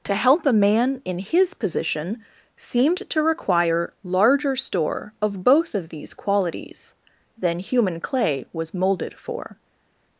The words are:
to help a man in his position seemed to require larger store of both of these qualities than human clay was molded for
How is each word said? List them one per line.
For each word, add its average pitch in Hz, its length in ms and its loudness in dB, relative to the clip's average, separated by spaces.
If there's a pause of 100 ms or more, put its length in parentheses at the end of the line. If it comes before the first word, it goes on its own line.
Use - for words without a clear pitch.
to - 100 -2
help 254 300 4
a 254 80 4
man 220 520 2
in 175 140 -4
his 339 340 2
position 180 680 -4 (320)
seemed 294 540 0
to 311 120 0
require 170 720 0 (100)
larger 247 520 2
store - 680 -4
of 202 220 -2
both 302 320 4
of 165 140 -4
these - 240 -10
qualities - 840 -4 (420)
than 175 220 -2
human 190 420 0
clay 170 520 -2
was 160 220 -4
molded 180 400 -2
for - 440 -10 (600)